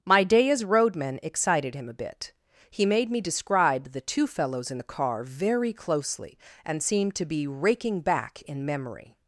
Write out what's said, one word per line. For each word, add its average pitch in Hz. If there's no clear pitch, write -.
My 196
day 226
as 247
roadman 185
excited 151
him 131
a 120
bit. -
He 202
made 226
me 240
describe 156
the 135
two -
fellows 131
in 127
the 123
car 120
very 214
closely, -
and 156
seemed 202
to 180
be 151
raking 190
back 139
in 139
memory. 127